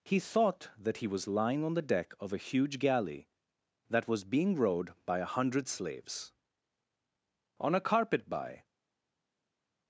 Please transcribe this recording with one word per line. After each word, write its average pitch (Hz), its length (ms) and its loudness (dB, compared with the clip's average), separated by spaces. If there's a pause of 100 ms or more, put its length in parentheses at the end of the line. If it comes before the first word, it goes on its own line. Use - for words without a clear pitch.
He 196 160 2
thought - 580 0
that 107 200 -2
he 120 100 -4
was 95 200 -2
lying 113 360 0
on 160 120 -2
the 165 120 -2
deck 95 320 0
of 98 140 -6
a 95 120 -6
huge 135 340 0
galley 117 480 0 (640)
that 113 180 2
was 110 160 0
being 151 320 2
rowed 87 380 2 (120)
by 90 140 0
a 87 120 -4
hundred 127 360 0
slaves. - 680 -8 (1300)
On 156 160 0
a 190 60 2
carpet 202 480 0
by 67 340 -8 (1300)